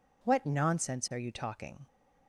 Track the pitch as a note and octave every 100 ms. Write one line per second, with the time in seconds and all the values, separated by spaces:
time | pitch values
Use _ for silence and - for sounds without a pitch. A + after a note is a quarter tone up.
0 | _ _ A3 C4 D3+ C#3+ D#3 E3+ - B2+
1 | - B2 A#2+ - A#2 G#2+ - - C#3 _
2 | _ _